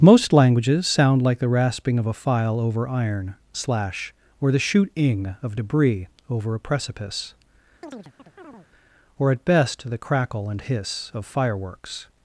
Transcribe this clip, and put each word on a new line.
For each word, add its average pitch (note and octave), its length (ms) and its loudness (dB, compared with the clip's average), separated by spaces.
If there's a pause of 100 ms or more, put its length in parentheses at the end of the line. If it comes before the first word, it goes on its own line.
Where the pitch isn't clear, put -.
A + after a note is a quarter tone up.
Most A3 300 8
languages C3 540 4
sound C3+ 340 4
like B2 160 2
the B2+ 100 -2
rasping B2 520 0
of G#2+ 80 -2
a A2+ 60 -2
file A2+ 460 -2
over A#2 280 -2
iron/ G#2+ 480 -4 (180)
slash - 640 -6 (240)
or C#3 120 0
the C3+ 60 0
shoot G3 380 2
ing G2+ 480 -2
of A2 120 -8
debris A2+ 540 0 (220)
over A2+ 240 -4
a A2 60 -6
precipice, - 720 -8 (1800)
or C#3 140 2
at B2 160 -2
best D3+ 420 2
the A#2 80 -6
crackle A2+ 540 -4
and G2+ 100 -6
hiss - 520 -8
of G#2+ 120 -8
fireworks. G2 840 -6 (160)